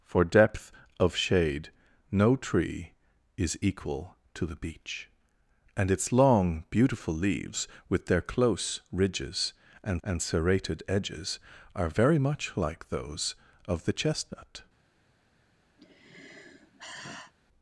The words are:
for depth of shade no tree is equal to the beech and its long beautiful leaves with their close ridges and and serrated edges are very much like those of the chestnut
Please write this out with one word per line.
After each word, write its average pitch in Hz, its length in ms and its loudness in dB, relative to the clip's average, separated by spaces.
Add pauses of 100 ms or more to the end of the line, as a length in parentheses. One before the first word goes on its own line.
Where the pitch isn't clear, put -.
for - 220 2
depth 107 480 4 (280)
of 87 160 2
shade 80 540 0 (420)
no 104 240 4
tree 85 580 -4 (440)
is 82 240 -2
equal 82 560 -4 (160)
to - 120 -4
the 82 100 -10
beech - 540 -12 (680)
and 95 140 2
its - 200 2
long 107 580 4
beautiful 113 440 0
leaves 78 540 -4 (200)
with - 200 -2
their 90 140 4
close - 600 0 (100)
ridges - 600 -2 (300)
and 90 200 -4
and 90 180 -4
serrated 90 680 0
edges - 540 -4 (340)
are 87 140 -2
very 127 300 4
much 139 400 -4
like 80 320 -4
those 71 440 -6 (320)
of 85 200 -4
the - 80 -2
chestnut - 680 -8 (3000)